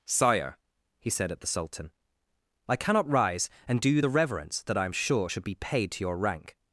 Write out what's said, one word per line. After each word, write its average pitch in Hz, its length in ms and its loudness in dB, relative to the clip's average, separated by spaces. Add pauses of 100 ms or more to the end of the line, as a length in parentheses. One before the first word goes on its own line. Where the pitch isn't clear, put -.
"Sire," 104 520 2 (420)
he - 100 -6
said 90 220 0
at 82 100 -8
the - 60 -8
Sultan, 80 460 -6 (760)
"I 127 80 2
cannot 202 340 2
rise 101 400 2 (180)
and 123 120 2
do 135 100 4
you 147 120 4
the 143 100 2
reverence 123 540 0
that 104 140 -2
I 95 80 2
am 90 80 -4
sure 104 360 0
should 95 180 -6
be 101 100 -6
paid 107 380 -2
to - 120 -6
your 90 120 -2
rank." 90 400 -4 (160)